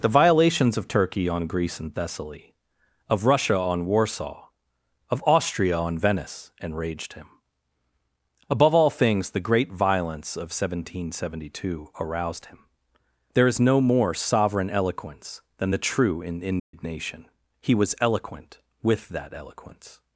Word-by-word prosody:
The 115 Hz, +5 st, +5 dB
violations 160 Hz, -7 st, +5 dB
of -, -, -9 dB
Turkey 95 Hz, -2 st, 0 dB
on 85 Hz, -1 st, -2 dB
Greece 85 Hz, 0 st, -3 dB
and 80 Hz, -1 st, -9 dB
Thessaly, 75 Hz, -1 st, -8 dB, 0.5 s
of 110 Hz, +1 st, 0 dB
Russia 140 Hz, -5 st, +4 dB
on 90 Hz, -2 st, -1 dB
Warsaw, 110 Hz, +3 st, -1 dB, 0.6 s
of -, -, -2 dB
Austria 90 Hz, -3 st, +3 dB
on 85 Hz, 0 st, -2 dB
Venice, 95 Hz, 0 st, -2 dB
enraged 80 Hz, -1 st, -7 dB
him. -, -, -18 dB, 1.2 s
Above 155 Hz, +2 st, +5 dB
all 160 Hz, -2 st, +7 dB
things, 110 Hz, -9 st, +1 dB
the 100 Hz, -3 st, -5 dB
great 115 Hz, +1 st, +2 dB
violence 90 Hz, -5 st, -1 dB
of 85 Hz, -, -9 dB
seventeen 85 Hz, -1 st, -5 dB
seventy 80 Hz, 0 st, -8 dB
two 80 Hz, -4 st, -6 dB
aroused 85 Hz, +1 st, -5 dB
him. -, -, -24 dB, 0.7 s
There 125 Hz, -, +7 dB
is 125 Hz, -2 st, +2 dB
no 130 Hz, +2 st, +5 dB
more 125 Hz, -3 st, +3 dB
sovereign 100 Hz, -2 st, +1 dB
eloquence 100 Hz, -3 st, -5 dB, 0.2 s
than 95 Hz, 0 st, -2 dB
the 95 Hz, -, -2 dB
true 80 Hz, -, +1 dB
in 85 Hz, 0 st, -8 dB
indignation; 85 Hz, -4 st, -7 dB, 0.3 s
he -, -, +2 dB
was 105 Hz, -4 st, +2 dB
eloquent 115 Hz, -3 st, -3 dB, 0.2 s
with 110 Hz, -1 st, 0 dB
that 80 Hz, -6 st, -9 dB
eloquence. -, -, -17 dB
95 Hz, 140 wpm, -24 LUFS, 85-110 Hz, 1.2 s, all